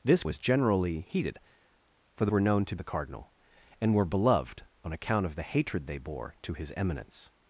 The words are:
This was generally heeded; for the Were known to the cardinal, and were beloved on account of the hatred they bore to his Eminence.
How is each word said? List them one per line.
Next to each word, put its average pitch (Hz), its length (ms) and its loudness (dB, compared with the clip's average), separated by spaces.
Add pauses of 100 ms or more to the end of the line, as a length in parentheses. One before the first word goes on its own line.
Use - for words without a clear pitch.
This 156 200 4
was 76 160 -4
generally 98 680 2
heeded; 131 320 -4 (800)
for - 80 0
the 101 80 2
Were 101 160 4
known 101 200 4
to 95 100 -6
the 87 80 -10
cardinal, 69 480 -8 (480)
and 110 160 2
were 101 80 6
beloved 95 600 2 (200)
on 80 80 -6
account 101 340 -2
of 78 100 -6
the 78 80 -6
hatred 92 440 -2
they 71 120 -8
bore 67 420 -10
to - 100 -10
his 78 220 -8
Eminence. 85 580 -6 (180)